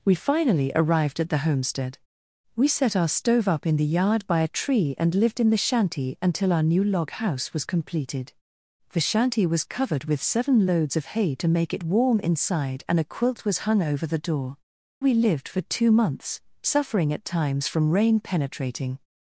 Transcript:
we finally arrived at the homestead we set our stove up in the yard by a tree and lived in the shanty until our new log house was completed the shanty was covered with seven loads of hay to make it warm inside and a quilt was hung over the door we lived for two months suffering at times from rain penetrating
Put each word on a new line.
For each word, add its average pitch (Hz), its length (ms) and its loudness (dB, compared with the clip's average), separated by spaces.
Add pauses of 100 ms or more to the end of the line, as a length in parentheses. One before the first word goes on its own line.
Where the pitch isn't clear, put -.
we 190 120 4
finally 226 580 0
arrived 156 460 2
at 160 100 -2
the 147 160 0
homestead 131 540 -2 (560)
we 254 120 2
set 269 280 0
our 170 120 2
stove 233 400 0
up 165 200 0
in 156 100 2
the 151 80 2
yard 190 400 0
by 165 160 2
a 160 60 0
tree 185 500 0
and 170 160 0
lived 220 260 0
in 226 120 4
the 220 60 2
shanty 175 680 -2
until 185 280 0
our 160 120 2
new 170 200 2
log 190 280 -2
house 165 420 -4
was - 160 -6
completed 147 640 -4 (600)
the 170 60 0
shanty 220 460 0
was 160 180 0
covered 196 420 -4
with 151 180 -2
seven 233 420 2
loads 165 320 0
of 151 80 -2
hay 185 300 -2
to - 120 -2
make 165 240 0
it - 120 -6
warm 220 360 2
inside 147 720 -2
and 175 100 2
a 156 40 0
quilt - 420 -4
was 202 140 -2
hung 214 240 0
over 147 240 -2
the 156 100 -2
door 143 400 -4 (420)
we 269 140 2
lived 226 340 2
for 190 140 -4
two 233 300 0
months 214 480 0 (240)
suffering 185 500 0
at - 100 -8
times 143 440 -2
from 156 240 2
rain 220 260 2
penetrating 135 800 -4 (240)